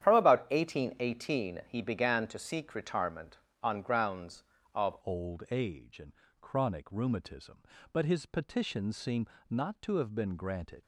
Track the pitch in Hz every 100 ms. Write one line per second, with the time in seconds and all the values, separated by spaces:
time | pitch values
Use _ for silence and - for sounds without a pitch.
0 | - 226 165 123 - 147 165 143 127 -
1 | 123 120 - 143 95 87 - 120 104 110
2 | 123 117 110 107 - 165 147 110 - 110
3 | 90 82 80 - _ _ 113 104 98 117
4 | 107 92 87 - _ _ _ 110 101 -
5 | - 90 87 85 - 123 117 71 58 -
6 | 71 _ _ _ - 135 131 80 - 101
7 | 127 104 - 69 - - - - - 165
8 | 156 175 - 175 147 247 226 110 101 110
9 | - 120 110 - _ 117 160 208 - 190
10 | 113 107 101 87 92 92 85 65